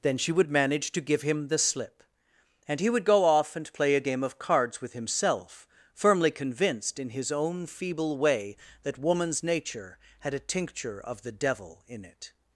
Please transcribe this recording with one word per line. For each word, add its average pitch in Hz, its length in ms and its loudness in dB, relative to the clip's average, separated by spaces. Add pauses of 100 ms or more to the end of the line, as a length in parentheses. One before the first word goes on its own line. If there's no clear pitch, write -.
Then 131 160 2
she - 140 -2
would 165 180 2
manage 143 440 0
to 175 80 -2
give 147 200 0
him 151 260 -2
the 151 100 0
slip; - 460 -2 (640)
and 147 120 -2
he 202 100 2
would 233 160 0
go 208 180 6
off 151 320 4
and 156 180 -10
play 143 220 4
a 139 40 4
game 135 240 -2
of 131 160 -6
cards 131 420 2
with 127 120 -10
himself, 117 760 -2 (260)
firmly 180 380 4
convinced 135 680 -2
in 127 100 -8
his 123 220 -6
own 160 360 -2
feeble 160 500 -4
way 120 400 2 (260)
that 139 140 -4
woman's 165 460 0
nature 139 560 -4 (220)
had 143 120 -4
a 139 60 -4
tincture 131 600 -6
of 120 220 -10
the 120 100 -10
devil 107 560 -4
in 113 180 -12
it. - 260 -18 (240)